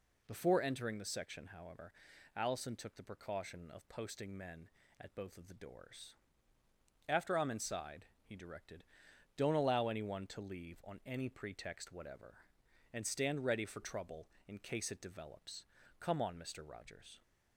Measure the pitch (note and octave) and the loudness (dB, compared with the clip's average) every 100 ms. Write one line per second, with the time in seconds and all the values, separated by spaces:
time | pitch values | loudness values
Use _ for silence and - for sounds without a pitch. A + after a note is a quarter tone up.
0 | _ _ - B2+ F3 F#3 C3+ B2 A#2+ G#2+ | _ _ -10 4 8 8 6 2 0 -2
1 | G2 G2+ - - - F2+ F2 E2 E2+ - | -2 -2 -4 -8 -10 -10 -10 -10 -14 -14
2 | - - - G#2 A#2 B2+ B2+ A2+ A2 - | -20 -20 -8 2 4 4 0 -4 -6 -10
3 | G2 G#2 - G2+ F2+ F2 E2+ - _ - | -10 -8 0 0 0 -8 -10 -12 _ -6
4 | A2 - G2+ F#2+ F2+ E2 E2 _ - _ | -6 -4 -6 -6 -6 -8 -12 _ -20 _
5 | G2 - G2 - F#2+ F#2 D#2 A#1+ G1+ - | -8 -6 -6 -8 -14 -10 -10 -10 -14 -14
6 | - - _ _ _ _ _ _ _ _ | -14 -16 _ _ _ _ _ _ _ _
7 | - E3 - E3+ D3 A2 - F#2 D2 D2 | 4 4 6 4 4 2 0 -2 -4 -10
8 | - _ - G2+ E2+ D2+ - D#2+ - - | -16 _ -12 -10 -8 -10 -12 -16 -16 -20
9 | - - - - C#3+ D#3 C3+ B2 A#2 A2 | -20 -20 -14 4 6 8 8 8 6 4
10 | G#2 G2 F#2+ - G2+ F2+ E2+ E2+ - G2+ | 2 0 -2 -6 -4 -6 -6 -10 -12 -12
11 | C3 B2+ B2+ - G#2 F#2 F#2 E2 - F2 | -4 -2 -2 -2 -4 -2 -4 -6 -8 -6
12 | D2 C2+ B1 - - _ _ - - A#2+ | -8 -8 -12 -18 -20 _ _ -20 -6 -4
13 | A2 - C#3 D3 B2+ A2+ G#2+ A2 - A2 | -2 4 4 4 4 4 2 -2 -2 -2
14 | E2+ D#2+ - - - G2+ - A#2 - G2 | -2 -8 -10 -18 -10 -10 -2 -2 0 -4
15 | F#2 F#2 D2+ - - - - - - - | -6 -8 -10 -10 -10 -12 -12 -20 -20 -4
16 | - D#3+ G#2+ E2+ E2 - D2+ A#1 - - | 2 4 2 0 -8 -8 -8 -10 -12 -16
17 | - - _ _ _ | -16 -18 _ _ _